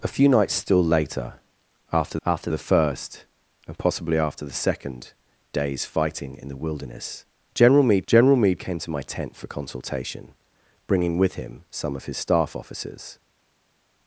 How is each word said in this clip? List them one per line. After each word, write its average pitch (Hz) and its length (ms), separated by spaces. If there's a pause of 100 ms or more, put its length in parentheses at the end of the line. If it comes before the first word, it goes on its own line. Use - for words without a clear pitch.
A - 40
few 139 200
nights 120 280
still 90 280
later 78 580 (520)
(after 82 340
after 85 220
the 80 160
first, - 600 (400)
and - 100
possibly 82 400
after 76 300
the 71 120
second, 65 540 (400)
day's 71 320
fighting 78 560
in - 80
the 69 80
Wilderness) 69 720 (300)
General 131 260
Meade 104 260
General 127 280
Meade 98 240
came 87 220
to - 100
my 73 100
tent - 360
for - 100
consultation, 64 880 (540)
bringing 87 300
with 95 180
him 62 340
some 71 240
of 67 120
his 69 100
staff 82 400
officers. - 600 (880)